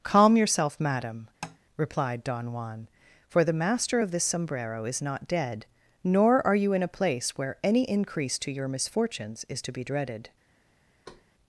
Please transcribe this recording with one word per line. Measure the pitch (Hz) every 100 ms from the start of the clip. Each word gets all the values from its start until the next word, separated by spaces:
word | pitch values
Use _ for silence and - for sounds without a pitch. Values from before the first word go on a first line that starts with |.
"Calm | - 202 214
yourself, | 226 214 - 147 -
madam," | 151 131 117 113 110 _ - - _ -
replied | - - 131 120
Don | 131 120 120
Juan, | 120 113 110 110 _ _ _ _
"for | 175
the | 165
master | 160 170 240 - 240
of | 208
this | 170
sombrero | - 175 165 135 113 113 110
is | 131
not | 143 135 -
dead, | 175 127 110 - _ _ _
nor | 185 190 220 262 -
are | 202
you | 202
in | 190
a | 180
place | - 185 123 - -
where | 135 -
any | 190 233 254
increase | 202 196 - 131 -
to | -
your | 135 135
misfortunes | 135 - 214 226 - 107 113 -
is | 135
to | -
be | 127
dreaded. | 123 143 127 110 - _ _ _ _ _ _ _ - - _ _